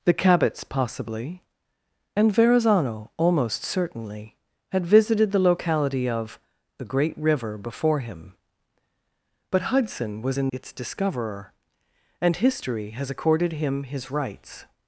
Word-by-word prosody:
The 175 - +5
Cabots 180 -1 +3
possibly, 130 - -5 0.7
and 215 +1 +5
Verrazano 210 - +3
almost 165 -9 +1
certainly, 110 - -5 0.4
had 190 -1 0
visited 215 +3 +5
the 195 -2 +3
locality 150 -7 +1
of 115 -2 -5 0.4
"the - - -7
Great 145 +4 0
River" 145 -9 0
before 120 +9 -1
him; 100 - -11 1.2
but 185 -1 +1
Hudson 120 - -1
was 135 +1 -1
in 135 -1 0
its 130 - -10
discoverer, 115 - -5 0.7
and 175 0 +2
history 125 - -1
has 135 +5 -6
accorded 160 +4 +1
him 140 -2 -2
his 135 -1 -8
rights. 140 -8 -6
140 Hz, 120 wpm, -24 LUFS, 115-180 Hz, 1.2 s, The